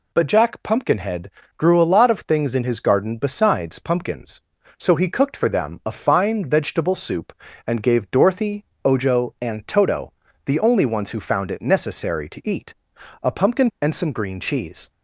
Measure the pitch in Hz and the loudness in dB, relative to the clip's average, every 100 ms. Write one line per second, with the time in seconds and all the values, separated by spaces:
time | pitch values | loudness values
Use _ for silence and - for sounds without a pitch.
0 | _ 170 151 214 233 - - 226 - 110 | _ -2 2 2 2 -2 -4 -2 0 -2
1 | 92 87 90 - _ _ 160 175 165 190 | -2 -6 -8 -18 _ _ 4 4 4 4
2 | 247 214 - 156 143 127 123 117 117 101 | 4 2 0 0 0 -2 -2 0 2 2
3 | 107 113 135 - 214 117 85 - - 175 | 0 -4 -4 0 2 2 -4 -10 -4 -2
4 | 175 69 - - _ _ _ _ - 147 | -2 -8 -10 -20 _ _ _ _ 2 2
5 | 180 - 277 - 117 95 76 82 110 - | 2 2 0 2 0 0 -4 -8 -10 -2
6 | - 156 208 226 151 151 147 - 156 185 | 2 2 2 -2 0 0 0 -2 -2 -4
7 | - 90 - _ - - - 117 120 120 | -4 -6 -6 _ -20 -14 -6 -2 2 2
8 | 98 127 175 185 214 208 _ _ 139 131 | 2 4 4 2 -6 -6 _ _ 0 2
9 | 131 123 123 _ 120 107 - 202 170 78 | 2 0 -2 _ -6 -6 -2 2 2 0
10 | 69 _ _ _ - 143 226 240 127 110 | -6 _ _ _ -4 0 2 2 0 -2
11 | 101 110 - 104 92 92 117 185 110 - | -4 -8 -2 -2 -2 -6 0 0 -2 -6
12 | 98 82 73 - - 101 - - _ _ | -4 -4 -6 -10 -6 -6 -8 -20 _ _
13 | - - 127 - 202 233 247 _ 147 156 | -20 -6 -6 0 0 2 0 _ -2 -2
14 | 160 113 98 95 - 139 85 - - _ | -4 -4 -6 -6 -4 -4 -6 -12 -18 _